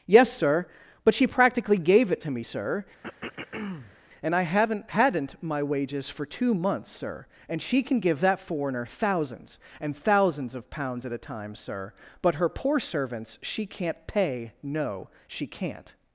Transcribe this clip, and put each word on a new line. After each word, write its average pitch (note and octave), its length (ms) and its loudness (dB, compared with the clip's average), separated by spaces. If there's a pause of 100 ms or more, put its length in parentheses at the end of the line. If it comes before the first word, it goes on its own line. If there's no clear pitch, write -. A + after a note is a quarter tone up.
"Yes, A#3 260 8
sir D#3+ 360 0 (360)
but G#3+ 100 6
she C4+ 120 4
practically B3 520 4
gave F#3 340 6
it F3 100 -2
to D#3 120 -6
me, A#2+ 120 -4
sir, C3 440 -4 (1400)
and D#3+ 140 -2
I F3+ 80 2
haven't G#3 480 0
hadn't F#3 520 0
my D3+ 200 -2
wages C#3 460 -2
for - 160 -6
two A#3+ 280 0
months, E3+ 380 -2
sir, G2 360 -8 (220)
and D#3+ 120 -4
she C4 220 2
can B3+ 160 0
give D#3+ 220 0
that F#3 180 2
foreigner C#3 460 -4
thousands D#3+ 760 -4 (220)
and D3+ 160 -4
thousands D#3+ 580 2
of A#2+ 140 -10
pounds B2+ 380 -6
at A#2+ 80 -6
a A#2+ 40 -4
time, G#2+ 380 -10
sir, G2 380 -8 (280)
but E3+ 140 4
her E3 140 2
poor C#4+ 300 0
servants A#2+ 640 -4
she - 240 -4
can't - 420 -6
pay B2+ 540 -2
no, C#3 480 -4 (180)
she - 200 -6
can't. - 480 -10 (200)